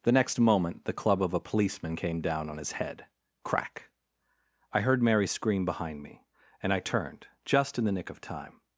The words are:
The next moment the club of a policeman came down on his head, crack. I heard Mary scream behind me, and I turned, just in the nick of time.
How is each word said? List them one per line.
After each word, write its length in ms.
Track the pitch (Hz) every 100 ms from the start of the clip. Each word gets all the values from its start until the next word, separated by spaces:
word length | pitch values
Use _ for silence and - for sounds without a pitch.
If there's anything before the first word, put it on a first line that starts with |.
The 80 | -
next 280 | 131 123 -
moment 460 | 117 101 85 -
the 120 | - -
club 240 | 110 98
of 140 | 92
a 40 | 85
policeman 560 | - 107 101 - 80
came 280 | 80 87 82
down 280 | 82 78 76
on 80 | 76
his 160 | 76
head, 340 | - 78 - - _ _ _
crack. 480 | - - - - - _ _ _ _ _ _ _ _
I 120 | 104
heard 200 | 113 131
Mary 240 | 117 107 98
scream 380 | - 113 101
behind 400 | 90 85 82 73
me, 180 | 73 - _ _ _ _
and 100 | 95
I 60 | 95
turned, 480 | - 113 71 - - _
just 340 | - 139 139 -
in 60 |
the 80 | 110
nick 160 | 95 -
of 120 | -
time. 400 | - 80 71 _ _